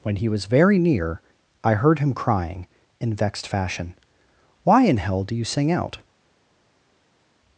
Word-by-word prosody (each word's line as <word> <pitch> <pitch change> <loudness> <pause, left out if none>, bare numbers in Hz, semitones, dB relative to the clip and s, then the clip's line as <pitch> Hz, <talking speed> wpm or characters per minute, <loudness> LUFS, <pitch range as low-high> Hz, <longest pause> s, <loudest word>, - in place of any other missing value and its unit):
When 105 -2 -3
he 115 +3 -2
was 105 -2 -3
very 175 - +5
near 115 - 0 0.4
I 110 - +3
heard 150 +9 +3
him 140 -2 0
crying, 95 -7 -3 0.3
in 115 -2 -3
vexed 105 0 -4
fashion, 90 -3 -5 0.7
"Why - - +7
in - - +4
hell 95 -1 -3
do 110 +4 -7
you 115 - -3
sing 145 +7 -1
out?" 175 - -3
110 Hz, 150 wpm, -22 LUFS, 95-140 Hz, 0.7 s, Why